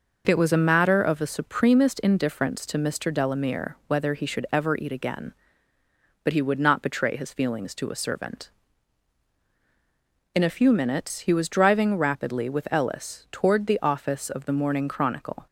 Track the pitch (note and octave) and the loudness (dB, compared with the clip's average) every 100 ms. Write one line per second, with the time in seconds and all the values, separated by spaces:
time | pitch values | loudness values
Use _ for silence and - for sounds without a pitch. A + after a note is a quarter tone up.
0 | _ _ - E3+ E3 E3 D#3+ E3 F3+ G3 | _ _ 0 2 4 4 4 4 4 2
1 | - D3+ D3+ - - - A#3 B3+ C4+ - | 2 -2 -4 -6 -6 2 4 6 4 2
2 | G3 G3 D3+ - C3+ - - D3+ D3+ D3+ | 2 2 0 -2 -4 -4 -6 -2 -2 -2
3 | E3 D3+ C3+ C3+ C3+ B2 - - _ D3 | -4 -2 -2 0 -2 -4 -8 -12 _ -2
4 | D3 C#3+ C#3+ - A#2+ D3+ D#3 D#3 D3 C3 | -2 -4 -4 -6 -2 -2 0 -4 -4 -6
5 | B2 - - - _ _ _ _ _ _ | -6 -8 -12 -16 _ _ _ _ _ _
6 | _ _ - D3+ C3+ C#3 D3 C#3+ C#3 - | _ _ -2 0 0 2 4 2 -2 -2
7 | B2+ - C#3 - C3 A2+ F#2+ - - - | -2 -2 -8 -4 -2 -2 -8 -8 -6 -6
8 | - A#2 - - - _ _ _ _ _ | -6 -6 -8 -12 -18 _ _ _ _ _
9 | _ _ _ _ _ _ _ _ _ _ | _ _ _ _ _ _ _ _ _ _
10 | _ _ _ F3+ E3+ - B3+ A3 B2+ C#3+ | _ _ _ 0 0 4 4 4 2 -2
11 | - - - E3+ E3 - F#3+ G#3 G#3+ G3 | -6 -6 0 0 0 4 4 6 2 2
12 | C#3+ C#3 B2 B2 A#2+ C#3+ - D#3+ B2+ - | 0 0 -4 -4 -2 -4 0 0 0 -4
13 | - - _ - F#3+ G#3+ G#3 G#3 D3 C#3+ | -12 -16 _ 0 2 2 0 0 0 -2
14 | - C3+ - C3+ C#3 C#3+ C#3+ C#3+ C#3 - | -4 -6 -6 -8 -2 0 0 0 -2 0
15 | C3+ - - - - | -2 -2 -8 -12 -12